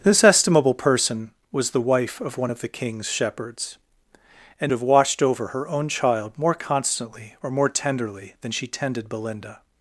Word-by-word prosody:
This 205 +1 +7
estimable 170 - +8
person 120 -5 +1 0.2
was 130 -4 -1
the 130 - 0
wife 125 -1 0
of - - -7
one 125 -1 -3
of 120 0 -7
the 115 - -6
king's 110 -4 -7
shepherds, - - -4 0.8
and 145 -3 0
have 125 -2 -1
watched 140 +2 +4
over 130 -3 +1
her 130 +2 -6
own 150 0 -2
child 115 -7 0
more 165 +3 +1
constantly 120 -7 -3
or 140 - -6
more 140 +1 +1
tenderly 105 -9 -4
than 115 - -8
she 130 +3 -3
tended 120 -4 -5
Belinda. 110 -1 -9
130 Hz, 170 wpm, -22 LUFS, 115-140 Hz, 0.8 s, estimable